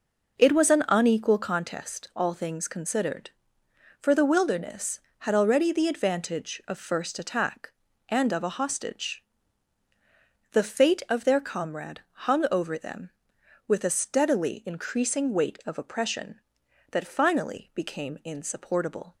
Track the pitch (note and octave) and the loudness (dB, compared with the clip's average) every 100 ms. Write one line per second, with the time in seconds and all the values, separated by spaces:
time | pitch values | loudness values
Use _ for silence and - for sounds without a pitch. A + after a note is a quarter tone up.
0 | _ _ _ - C4+ D4+ D4+ D4+ - G#3 | _ _ _ 6 6 8 6 4 4 4
1 | A#3 A3 A3 G#3 - F3 E3+ - - - | 6 4 4 2 2 -4 -4 -10 -12 -14
2 | - - F3+ E3+ E3+ D#3+ - F3 D#3+ A3 | -14 -2 -2 -2 -6 -6 -8 -8 -4 -2
3 | F3 - - _ _ _ _ _ _ _ | -4 -6 -14 _ _ _ _ _ _ _
4 | - C#4+ C#4+ E4+ F4 F3+ - - - - | 2 4 6 4 2 0 -4 -8 -8 -8
5 | _ _ - G#3 G#3 C4 E4+ E4 D#4+ D#4 | _ _ 0 4 4 4 2 2 0 0
6 | G3 F3 E3+ E3 - - - E3 - E3 | 0 -2 -4 -6 -6 -14 -10 -10 -4 -4
7 | F3 - F3 A#3+ G3 - - _ _ _ | -4 -10 -6 -2 -2 -4 -20 _ _ _
8 | _ A#3+ C4 E3+ F3 - C#4 - - - | _ 0 0 0 -4 -4 -4 -4 -8 -8
9 | - - _ _ _ _ _ _ _ _ | -10 -10 _ _ _ _ _ _ _ _
10 | _ _ _ _ _ A3 G#3 - C#4+ F#4 | _ _ _ _ _ 0 0 4 4 4
11 | - A#3 B3+ C#4 C#4 F#3 D#3+ D3+ D3+ - | 0 0 2 2 0 -6 -6 -8 -12 -14
12 | _ - - C#4+ E4 F#3 E3+ D#3 - - | _ -8 0 2 2 0 -2 -6 -8 -12
13 | F3+ _ _ _ _ _ - G#3+ F#3 - | -14 _ _ _ _ _ -2 0 0 -2
14 | - C4+ D4+ A#3 D#3 - - E3+ - A#3+ | 0 2 2 2 0 -4 -10 -8 -4 -2
15 | B3 C#4 C#4 F#3 C#3+ - - D#3+ - - | -2 0 0 0 0 -4 -10 -10 -8 -4
16 | A3+ - - - _ _ _ _ _ F3 | -4 -6 -10 -18 _ _ _ _ _ -4
17 | F3 - D#4 D#4 - - - - D#3+ - | -4 2 2 2 -2 -10 -10 -8 -8 -8
18 | C#3+ D3+ E3 D3 D#3+ - - F3+ E3 - | -8 -8 -10 -8 -8 -10 -2 -2 -2 -8
19 | - _ | -14 _